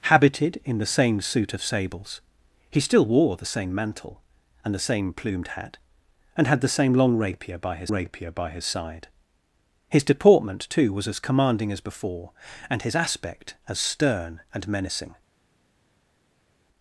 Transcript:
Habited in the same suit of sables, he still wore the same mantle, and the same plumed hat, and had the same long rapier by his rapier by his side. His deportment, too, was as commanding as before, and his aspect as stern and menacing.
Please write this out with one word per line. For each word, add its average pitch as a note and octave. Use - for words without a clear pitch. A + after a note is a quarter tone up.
Habited C#3+
in A#2+
the G#2+
same A#2
suit G#2+
of F#2+
sables, F#2+
he D3+
still F3+
wore A2+
the -
same F#2
mantle, G#2+
and G#2+
the F#2
same G2+
plumed F#2
hat, -
and D3+
had C3
the C3
same C3+
long B2
rapier F#2
by F2+
his F2
rapier F2
by F2
his E2
side. E2
His D3
deportment, C#3
too, C3
was G2
as G#2+
commanding B2
as G2
before, F2+
and A#2+
his A2
aspect -
as F#2+
stern F2
and F#2
menacing. F#2+